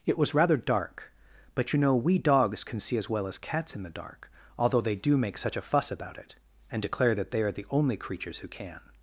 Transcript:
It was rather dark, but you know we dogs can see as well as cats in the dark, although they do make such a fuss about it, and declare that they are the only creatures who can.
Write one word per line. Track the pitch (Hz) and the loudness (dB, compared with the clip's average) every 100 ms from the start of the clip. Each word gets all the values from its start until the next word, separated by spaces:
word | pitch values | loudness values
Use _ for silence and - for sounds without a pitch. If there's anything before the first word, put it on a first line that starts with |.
It | - 160 | 0 2
was | 143 | 2
rather | 143 165 143 | 4 4 2
dark, | - 110 85 - - _ - - - | 2 0 0 -12 -20 _ -20 -20 -6
but | - 123 | -4 0
you | 147 | 2
know | 143 | 4
we | 127 135 185 | 4 4 2
dogs | 151 139 110 104 | 4 4 4 -2
can | - 110 | -6 -6
see | - 117 | -2 -2
as | 101 | -2
well | 110 95 | -2 -4
as | - | -8
cats | - 156 156 | -6 -4 -4
in | 107 | -8
the | 87 | -10
dark, | 80 82 - - - - - | -10 -12 -16 -20 -20 -20 0
although | 120 120 | 2 4
they | 110 | 2
do | 101 143 143 | 0 2 2
make | 107 - | 2 -2
such | 113 107 | -4 -4
a | |
fuss | - 143 - | 0 0 0
about | 92 90 - | -6 -10 -14
it, | - - _ _ _ | -18 -20 _ _ _
and | 117 | -4
declare | 101 - 123 | -4 2 2
that | 104 95 | 2 0
they | 113 | 0
are | 107 | 0
the | 95 - | -2 -2
only | 139 147 104 | 2 2 0
creatures | - 95 90 - | -6 -8 -8 -10
who | - | -12
can. | - 95 80 - - | -12 -12 -14 -20 -20